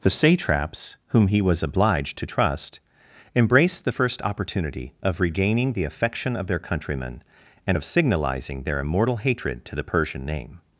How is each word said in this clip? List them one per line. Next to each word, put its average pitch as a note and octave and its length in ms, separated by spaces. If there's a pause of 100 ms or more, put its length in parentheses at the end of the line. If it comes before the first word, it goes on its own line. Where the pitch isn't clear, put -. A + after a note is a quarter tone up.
The - 80
satraps, - 840 (120)
whom A2 200
he G#2 140
was F2+ 200
obliged E2 560
to - 80
trust, - 540 (560)
embraced B2+ 500
the B2 60
first - 340
opportunity E2 800
of F2+ 180
regaining G#2 520
the F#2+ 120
affection A#2 520
of F#2 100
their F2+ 120
countrymen, C2+ 640 (440)
and F2+ 100
of D2+ 100
signalizing C#2+ 800
their C#2+ 160
immortal F#2+ 380
hatred G#2 480
to - 100
the D2 100
Persian D2+ 400
name. C#2+ 360 (200)